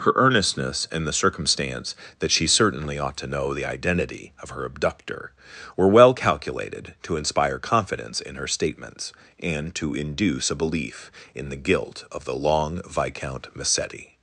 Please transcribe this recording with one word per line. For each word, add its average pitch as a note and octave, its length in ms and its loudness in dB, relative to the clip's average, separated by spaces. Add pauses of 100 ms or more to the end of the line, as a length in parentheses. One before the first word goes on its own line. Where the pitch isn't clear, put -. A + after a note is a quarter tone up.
Her E2 140 4
earnestness G#2 760 2
and D#2+ 140 -4
the D2 80 -2
circumstance D2 800 -2 (240)
that D#2+ 120 -2
she D#2+ 160 2
certainly D2 500 2
ought C#2 200 -4
to - 100 -10
know C#2 260 -2
the C#2 120 -4
identity C2 760 -2
of - 80 -14
her C#2 160 -8
abductor - 640 -4 (440)
were F#2 140 6
well B2 240 12
calculated B1 920 -4
to E2 140 -2
inspire C#2+ 420 0
confidence F#2 640 -2
in C#2 160 -12
her C#2+ 100 -6
statements - 680 -4 (280)
and D#2+ 340 -4
to D#2 200 -2
induce D2 560 0
a D2+ 40 0
belief D#2 560 -2 (240)
in C#2 140 -8
the C#2 80 -8
guilt C#2+ 560 0
of D2 100 -8
the C2 120 -4
long D2+ 520 2
Viscount C2+ 680 -4
Massetti. - 680 -4